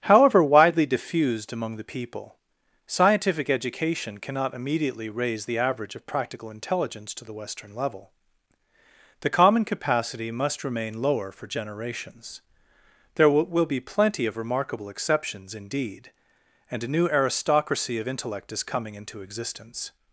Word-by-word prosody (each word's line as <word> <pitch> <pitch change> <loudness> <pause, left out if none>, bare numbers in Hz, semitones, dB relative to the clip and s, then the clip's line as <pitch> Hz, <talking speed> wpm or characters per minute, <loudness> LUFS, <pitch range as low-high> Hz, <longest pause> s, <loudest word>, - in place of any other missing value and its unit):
However 210 -2 +9
widely 155 +2 +8
diffused 130 -4 -1
among 115 -1 -6
the 110 - -10
people, 120 0 -10 0.5
scientific 185 -6 +3
education 130 -2 -2
cannot 135 +4 -4
immediately 130 -4 -3
raise 110 -1 -3
the 115 -1 -3
average 120 -5 -2
of - - -15
practical 110 - -5
intelligence 110 - -4
to 120 - -11
the 110 - -13
Western 105 -1 -10
level. 115 -7 -6 1.1
The - - 0
common 205 +6 +6
capacity 115 - -2
must 145 +5 -2
remain 115 -4 -5
lower 135 -9 0
for - - -15
generations. 110 +2 -8 0.7
There 155 -1 +8
will 150 +3 +4
will 170 -1 +2
be 140 -5 -3
plenty 205 - +1
of 110 0 -3
remarkable 115 -2 -4
exceptions, 100 -5 -2
indeed; 110 +1 -7 0.6
and 120 -2 -5
a 140 +6 -4
new 170 +1 +3
aristocracy 135 -3 +1
of 110 - -6
intellect 115 -5 -6
is 110 - -1
coming 115 -5 -5
into 105 +1 -12
existence. 115 +3 -8
125 Hz, 140 wpm, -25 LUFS, 110-150 Hz, 1.1 s, However